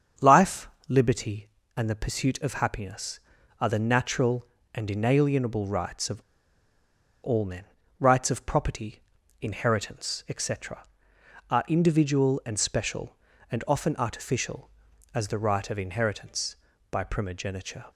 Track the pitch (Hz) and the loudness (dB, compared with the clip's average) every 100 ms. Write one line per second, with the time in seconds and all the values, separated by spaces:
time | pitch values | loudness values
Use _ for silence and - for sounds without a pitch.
0 | _ _ 135 147 190 - - _ - 131 | _ _ 8 8 8 -2 -14 _ 0 2
1 | 123 117 113 104 - _ _ - 110 104 | 4 0 -4 -10 -12 _ _ -4 -4 -2
2 | - - 131 - 139 - 120 - 95 107 | -4 -2 -2 -2 -6 -2 -2 -2 -12 -10
3 | - - _ _ _ _ 117 107 113 123 | -12 -12 _ _ _ _ 0 0 2 2
4 | - - 123 123 - _ _ - 104 101 | 2 0 0 0 -6 _ _ -6 -4 0
5 | 113 139 143 139 120 107 98 98 87 - | 4 4 4 2 0 -2 -2 -2 -4 -8
6 | - 104 _ _ _ _ _ _ _ _ | -8 -8 _ _ _ _ _ _ _ _
7 | _ _ - 113 101 90 98 _ _ _ | _ _ -2 -2 -2 -8 -14 _ _ _
8 | 131 127 - 131 - 151 139 - 107 - | 4 4 2 -4 0 -2 -2 -8 -12 -14
9 | _ _ _ _ 113 98 120 110 - - | _ _ _ _ -8 -2 2 0 -2 -10
10 | - - - - - 113 - - - _ | -8 -8 -8 -8 -6 -6 -8 -14 -18 _
11 | _ _ - - _ 120 - 165 175 156 | _ _ -20 -20 _ -2 2 4 4 4
12 | 143 143 135 135 - 104 - 117 - - | 4 4 4 2 -4 -4 -2 -2 -4 -8
13 | 90 _ _ _ - 117 - 143 160 143 | -12 _ _ _ -8 -6 0 0 0 -2
14 | 117 - - 127 - - - _ _ _ | -4 -6 -4 -4 -4 -10 -16 _ _ _
15 | _ 123 104 110 110 101 - 104 92 98 | _ -6 -4 -2 0 0 -2 -6 -4 0
16 | 113 98 - - - - _ _ _ 101 | 0 -2 -10 -8 -8 -10 _ _ _ -6
17 | 92 - 98 90 101 95 - - - | -4 -4 -6 -6 -8 -8 -10 -14 -18